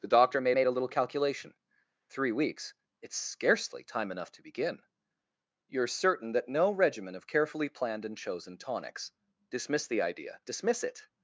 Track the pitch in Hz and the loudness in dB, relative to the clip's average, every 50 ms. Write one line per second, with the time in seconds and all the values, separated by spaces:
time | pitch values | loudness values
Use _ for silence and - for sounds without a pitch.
0 | - 104 120 117 127 127 - 139 127 127 127 131 131 127 123 127 127 123 - 143 | 2 6 8 8 8 8 6 2 4 4 4 6 4 4 4 2 -2 0 0 0
1 | 127 123 - 143 143 143 135 - - - _ _ _ _ _ _ _ _ _ _ | 0 0 0 0 0 0 0 -4 -12 -14 _ _ _ _ _ _ _ _ _ _
2 | _ _ - 135 135 123 107 127 156 113 - - - - - _ _ _ _ _ | _ _ -4 -2 0 0 2 2 0 0 -2 -6 -14 -14 -16 _ _ _ _ _
3 | - - - - - - - _ - 139 226 208 - - - 123 - - - 117 | -18 -10 -10 -8 -8 -8 -8 _ 4 4 4 4 0 -8 -10 -14 -14 -6 -4 -4
4 | 107 98 92 90 85 - - - 80 78 - - 139 175 110 - _ _ _ _ | -4 -2 -4 -6 -8 -10 -12 -20 _ -12 -4 -2 -2 -2 -4 -6 _ _ _ _
5 | _ _ _ _ _ _ _ _ _ _ _ _ _ _ - 131 123 117 - - | _ _ _ _ _ _ _ _ _ _ _ _ _ _ -2 -2 -2 0 -2 2
6 | - 190 175 - 113 113 113 120 - 127 131 151 175 202 208 185 185 147 120 110 | 2 2 2 2 -4 -2 -2 -2 -2 0 2 2 2 2 4 4 2 2 2 -2
7 | 101 92 - 92 - - - 151 151 151 - 156 151 143 _ - 131 117 110 110 | -10 -10 -12 -12 -12 0 2 2 2 2 0 -4 -4 -4 _ -4 -4 -4 -2 -4
8 | 104 107 110 104 - 104 92 87 - 92 90 90 - 131 120 98 76 58 _ - | -6 -8 -8 -8 -6 -6 -6 -6 -8 -12 -16 -12 -8 -6 -6 -6 -6 -8 _ -12
9 | - - _ _ _ _ _ _ _ _ - 123 - - 143 151 - - 120 104 | -12 -12 _ _ _ _ _ _ _ _ -8 -8 -4 -2 -2 -2 -2 0 0 0
10 | 87 85 87 76 78 - - - _ - 120 - - 220 233 - - 165 - - | 0 0 -2 -6 -12 -14 -14 -14 _ -10 -10 -2 0 0 0 0 -2 -6 -6 -8
11 | - _ _ _ | -20 _ _ _